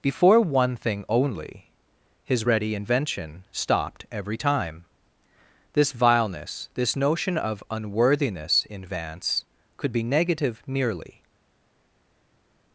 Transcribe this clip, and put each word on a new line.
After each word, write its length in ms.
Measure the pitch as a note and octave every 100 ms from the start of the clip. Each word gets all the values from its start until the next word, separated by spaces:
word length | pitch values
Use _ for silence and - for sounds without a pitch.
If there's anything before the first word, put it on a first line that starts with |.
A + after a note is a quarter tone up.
Before 380 | C#3 - F3+ A3+
one 340 | F#3 C3+ B2+
thing 300 | A#2+ A#2 G2+ -
only 640 | A#2+ C#3 F#2 - - _ _ _ _ _ _
his 240 | - B2+
ready 300 | A2 A2 G#2+
invention 720 | G#2 G2+ B2 D3+ - D#2+ F2+ -
stopped 540 | - - G#2+ D#2 - -
every 260 | A2 G2 A2+
time. 500 | C#3+ C#3+ E2+ D#2+ F2+ _ _ _ _ _ _ _ _
This 180 | D3 D3
vileness, 800 | A#2 A#2+ A#2+ A2 D#2+ D2+ - -
this 220 | - B2 C3+
notion 420 | C#3 E3 - F3
of 260 | A2 G#2 -
unworthiness 960 | A2 G#2+ G2+ B2 C#3+ C3+ F2 D2+ - -
in 140 | G2+
Vance, 600 | F2+ F2+ D#2+ D#2+ - - _ _ _ -
could 140 | C#3
be 120 | A2+
negative 580 | A#2 C#3+ E3+ D#3 C#3+ A2+ -
merely. 560 | C3+ B2+ F#2 - - _ _ _ _ _ _ _ _ _ _ _ _ _ _ _